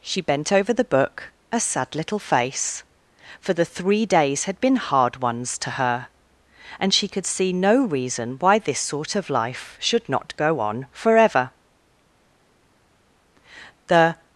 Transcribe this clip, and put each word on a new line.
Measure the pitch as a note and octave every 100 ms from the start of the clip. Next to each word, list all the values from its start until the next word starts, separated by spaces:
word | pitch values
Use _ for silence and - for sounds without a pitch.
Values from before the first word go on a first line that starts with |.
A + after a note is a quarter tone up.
She | - F#3+
bent | D#3+ C#3+ D3+
over | G3 G3
the | A#3 -
book, | C3+ - - - _ _
a | A#3
sad | - D3 B2+
little | D3 D#3+ G#3+
face, | - C#3 B2 - - - - _ _ _ - -
for | -
the | E3+
three | E3 - F3+ G#3
days | A3 F3+ C#3+ C#3
had | - F#3+
been | C4 C4
hard | - C3+ A#2+ C3
ones | B2+ A#2 B2 -
to | -
her, | B2+ B2+ A#2+ B2+ _ _ _ _ _ - -
and | G3
she | - G3+
could | G3+ F3
see | - F#3
no | F3+ G3 B3
reason | B3 C#3 B2+ B2 A#2 C3
why | F3+ G#3+
this | F3+ C3
sort | - C#3+ D#3
of | G#3 -
life | C3 A2+ B2 - -
should | - A#3 -
not | C3 -
go | - D3+ D#3
on | G#2+ A2+ C3+
forever. | - A3+ A3+ A3 C3 B2+ _ _ _ _ _ _ _ _ _ _ _ _ _ _ _ _ _ _ _ _ - - _ -
The | E3+ E3 E3 _